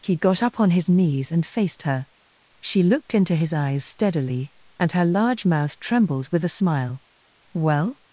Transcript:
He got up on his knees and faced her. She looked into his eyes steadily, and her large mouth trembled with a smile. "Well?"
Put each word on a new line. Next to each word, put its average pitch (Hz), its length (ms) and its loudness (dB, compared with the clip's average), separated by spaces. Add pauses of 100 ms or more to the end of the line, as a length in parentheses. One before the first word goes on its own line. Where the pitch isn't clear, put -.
He 190 120 0
got 185 260 0
up 240 180 -2
on 202 120 4
his 175 180 2
knees 160 420 2
and 165 140 0
faced - 380 -4
her. 135 240 -4 (520)
She - 220 0
looked 202 320 2
into 185 220 2
his 160 180 0
eyes 139 320 -2
steadily, 139 640 -2 (280)
and 170 140 0
her 180 120 2
large 214 400 0
mouth 147 340 0
trembled 156 500 -2
with 170 140 0
a 180 140 -2
smile. 135 460 -2 (520)
"Well?" 160 460 0 (140)